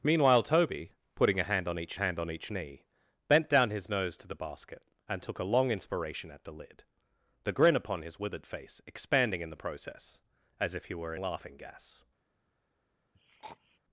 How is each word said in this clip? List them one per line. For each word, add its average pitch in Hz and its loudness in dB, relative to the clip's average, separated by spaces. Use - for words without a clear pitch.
Meanwhile 143 6
Toby, 147 0
putting 101 4
a 87 0
hand 92 0
on 87 -2
each 85 -6
hand 92 -2
on 85 -2
each 82 -6
knee, 78 -8
bent 156 4
down 127 6
his 104 -4
nose 95 0
to - -16
the 85 -8
basket, - -10
and 95 -4
took - -8
a 98 -2
long 123 4
inspiration 87 -4
at 73 -18
the 82 -12
lid; 76 -16
the 101 -2
grin 156 6
upon 95 -2
his 82 -12
withered 95 -6
face - -10
expanding 113 0
in 82 -6
the 80 -10
process, - -10
as 90 -2
if 87 -8
he 92 -8
were 82 -6
laughing 87 -6
gas. - -18